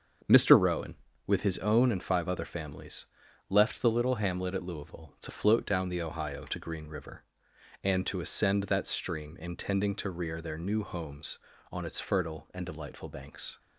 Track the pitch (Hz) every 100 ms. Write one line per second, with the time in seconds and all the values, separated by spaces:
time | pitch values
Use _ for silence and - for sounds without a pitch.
0 | _ _ - 120 - 123 90 80 80 -
1 | - _ - 98 101 - 104 113 127 98
2 | - 90 85 87 80 85 76 78 78 -
3 | - _ - _ _ 98 107 - 120 113
4 | 123 113 101 90 92 92 87 85 87 80
5 | 80 _ - - 104 120 - 95 92 87
6 | 82 78 76 69 76 87 82 80 76 76
7 | - - _ _ _ _ - - 98 92
8 | - 92 80 - 98 101 98 95 - -
9 | - 78 73 - 87 87 - 98 101 95
10 | 98 85 82 82 82 78 92 107 98 87
11 | 78 71 - - - - _ 92 85 -
12 | - 98 82 78 - 92 82 76 76 -
13 | 78 71 69 - - - _